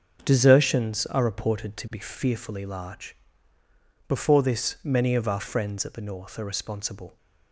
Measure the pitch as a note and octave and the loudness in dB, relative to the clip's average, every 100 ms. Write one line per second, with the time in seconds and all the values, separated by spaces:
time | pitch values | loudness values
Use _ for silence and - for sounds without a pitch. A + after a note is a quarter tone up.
0 | _ _ - C3+ C3 C3 D3 C3+ A2 G#2+ | _ _ 2 6 8 8 6 0 -2 -4
1 | - C3+ A#2+ - A2+ G#2+ G#2+ - A#2 G#2+ | -2 0 0 0 -2 -2 -4 -10 -10 -10
2 | - - C3 A#2 - G2+ G2 F#2+ F2+ - | -12 -4 -2 -2 -6 -8 -8 -8 -10 -12
3 | - - _ _ _ _ _ _ _ _ | -16 -20 _ _ _ _ _ _ _ _
4 | _ C3 - D3 C3 A#2 - - D#3 B2+ | _ -2 4 6 6 0 -4 -6 0 2
5 | B2 B2 A2 G2+ - A#2+ G#2 G2+ - - | 2 2 0 -4 -2 -4 -2 -6 -8 -8
6 | G#2 F#2 F2+ - G2+ - - G2+ - F#2+ | -8 -8 -10 -8 -6 -6 -6 -8 -8 -10
7 | F2 - _ _ _ | -14 -18 _ _ _